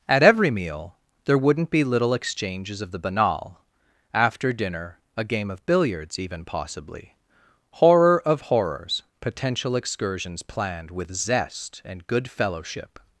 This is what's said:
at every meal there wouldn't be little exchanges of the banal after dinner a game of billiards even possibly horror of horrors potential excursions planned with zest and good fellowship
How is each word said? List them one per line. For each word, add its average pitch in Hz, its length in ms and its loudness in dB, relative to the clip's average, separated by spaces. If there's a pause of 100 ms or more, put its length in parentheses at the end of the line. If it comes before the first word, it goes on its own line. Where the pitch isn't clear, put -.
at 135 160 6
every 214 280 8
meal 87 460 -6 (280)
there 139 120 4
wouldn't 147 320 2
be 156 140 2
little 123 300 2
exchanges 98 680 -6
of 95 100 -8
the 95 80 -8
banal 95 600 -2 (520)
after 117 400 2
dinner 87 460 -6 (160)
a 110 80 -4
game 104 280 -4
of 92 140 -12
billiards 110 520 0
even 87 280 -8
possibly 78 720 -10 (560)
horror 170 540 6
of 151 160 2
horrors 87 600 -2 (160)
potential 123 560 -4
excursions 95 680 -6
planned 87 480 -8
with 90 240 -8
zest - 720 -4
and 92 220 -12
good 123 220 -2
fellowship 87 720 -6 (200)